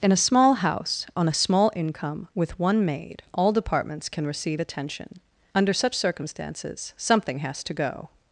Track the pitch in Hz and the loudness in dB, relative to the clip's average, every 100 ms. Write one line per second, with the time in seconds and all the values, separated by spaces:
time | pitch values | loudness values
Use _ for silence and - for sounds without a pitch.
0 | 196 190 - 254 269 240 170 - - - | 6 4 6 6 6 6 2 -2 -4 -6
1 | - - 165 156 - 190 214 - 160 - | -6 0 0 2 2 4 4 2 -4 -4
2 | 147 151 - - 165 - 175 220 185 143 | -6 -6 -8 -2 -2 0 0 2 2 -2
3 | 170 - _ - 190 214 - 151 - 151 | -8 -16 _ 0 2 2 0 -2 -2 -8
4 | - - 147 147 160 156 165 - 143 - | -8 -4 -4 -4 -4 -4 -4 -6 -8 -10
5 | - - _ _ _ 196 196 190 247 - | -14 -18 _ _ _ 2 2 2 0 0
6 | 185 170 151 - 151 156 156 - - - | -2 -2 -8 -8 -10 -8 -10 -10 -14 -10
7 | - 226 - 135 135 143 - 147 139 - | 2 2 2 -6 -6 -8 -10 -4 -4 -6
8 | 160 _ _ | -16 _ _